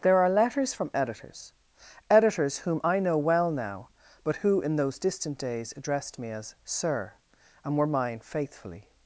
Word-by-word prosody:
There 185 0 +6
are 180 0 +6
letters 245 +7 +3
from - - -4
editors; - - -5 0.6
editors 210 -10 +5
whom 165 -3 -2
I 180 +4 +3
know 175 -5 +2
well 165 +2 +3
now, 105 -9 -6 0.3
but 155 -1 -1
who 200 -2 +3
in 150 +2 -1
those 140 -2 -1
distant 180 -7 -2
days 115 -4 -6
addressed 140 0 -4
me 115 -3 -8
as 110 0 -10
"Sir," - - -2 0.5
and 145 +1 -2
were 150 0 +3
mine 125 -6 -1
faithfully. 135 - -8
150 Hz, 165 wpm, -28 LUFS, 130-185 Hz, 0.6 s, There